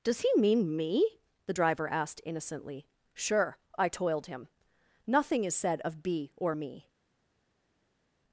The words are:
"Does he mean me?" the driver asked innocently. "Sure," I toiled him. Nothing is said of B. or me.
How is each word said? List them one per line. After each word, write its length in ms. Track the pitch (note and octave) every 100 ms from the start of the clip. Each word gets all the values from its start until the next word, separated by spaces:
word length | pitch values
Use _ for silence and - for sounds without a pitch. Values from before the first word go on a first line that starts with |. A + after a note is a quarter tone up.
"Does 180 | - A#3+
he 100 | B4
mean 400 | A4+ G#3 A#3 F3
me?" 440 | D#3 D#3+ A3+ A4 - _ _
the 80 | -
driver 360 | F#3 E3 D#3+ D#3
asked 340 | D#3 D3+ -
innocently. 640 | - E3 - D#3 - C3+ - _ _
"Sure," 440 | - - G#3+ E3+ - _ -
I 100 | F3+
toiled 380 | - F3+ D#3 D#3+
him. 220 | C3 B2 _ _ _ _ _ -
Nothing 380 | C4+ C#4+ C4+
is 120 | F#3+ -
said 240 | F#3 D#3+
of 200 | E3 D#3+
B. 300 | F#3 E3 C#3+ -
or 180 | F3+
me. 360 | D#3 C#3+ B2+ _ _ _ _ _ _ _ _ _ _ _ _ _ _ _